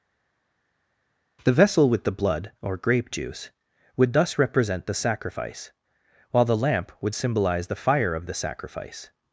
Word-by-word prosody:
The 130 Hz, -, +5 dB
vessel 175 Hz, -4 st, +6 dB
with 115 Hz, -3 st, 0 dB
the -, -, 0 dB
blood 100 Hz, +2 st, -2 dB
or 100 Hz, -3 st, -4 dB
grape 120 Hz, +6 st, 0 dB
juice -, -, -8 dB, 0.5 s
would 125 Hz, -1 st, +4 dB
thus 155 Hz, +4 st, +2 dB
represent 120 Hz, -10 st, +1 dB
the -, -, -4 dB
sacrifice, -, -, -5 dB, 0.6 s
while 120 Hz, 0 st, +5 dB
the 115 Hz, -1 st, +2 dB
lamp 110 Hz, -, -1 dB
would 105 Hz, +2 st, -3 dB
symbolize 95 Hz, -9 st, -1 dB
the 105 Hz, -1 st, -5 dB
fire 135 Hz, -, +2 dB
of 80 Hz, +2 st, -6 dB
the 95 Hz, -, -7 dB
sacrifice. -, -, -8 dB
115 Hz, 150 wpm, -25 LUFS, 95-130 Hz, 0.6 s, vessel